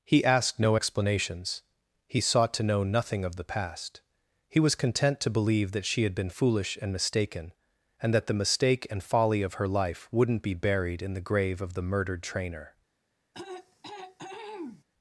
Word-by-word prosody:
He 150 - +5
asked 130 -3 +4
no 110 0 +4
explanations; 100 -5 0 0.4
he - - -1
sought 115 -1 +4
to 115 - 0
know 105 -2 +2
nothing 105 -1 -1
of 90 0 -6
the 90 - -9
past. - - -7 0.5
He 160 - +1
was 155 -2 +5
content 140 +2 +1
to - - 0
believe 110 -3 +1
that 105 -4 -4
she 115 +4 +1
had 100 -3 -1
been 95 -2 -4
foolish 110 -1 0
and 100 -2 -4
mistaken, 95 -2 -2 0.5
and 115 0 0
that 110 - +3
the 125 - 0
mistake 125 +5 +2
and 100 -4 -6
folly 110 +1 +2
of 95 - -4
her 100 - -2
life 95 -3 -2
wouldn't 120 -2 +2
be 100 -3 -3
buried 90 -1 -1
in 95 0 -6
the 95 - -6
grave 95 -1 -1
of 90 -2 -8
the 95 - -5
murdered 95 -1 -3
trainer. 90 -5 -7
100 Hz, 170 wpm, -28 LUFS, 95-115 Hz, 0.5 s, He